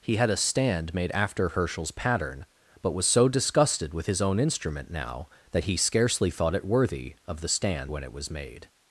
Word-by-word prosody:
He 115 - -1
had 120 +1 +3
a 100 - +1
stand 90 -12 +1
made 90 -1 -2
after 100 -3 0
Herschel's 85 -2 -3
pattern, 65 +1 -2 0.4
but - - -1
was 95 0 0
so 120 +2 +7
disgusted 130 - +2
with 80 0 -7
his 100 0 0
own 95 +1 +1
instrument 80 - -2
now - - -8 0.2
that - - -1
he 95 -3 -1
scarcely 115 -2 +3
thought 80 0 -1
it - - -3
worthy 95 - 0
of 80 -2 -9
the 85 - -6
stand 75 -10 -1
when 75 -3 -7
it 65 - -13
was 70 +3 -8
made. 70 -4 -12
90 Hz, 200 wpm, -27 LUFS, 80-115 Hz, 0.4 s, so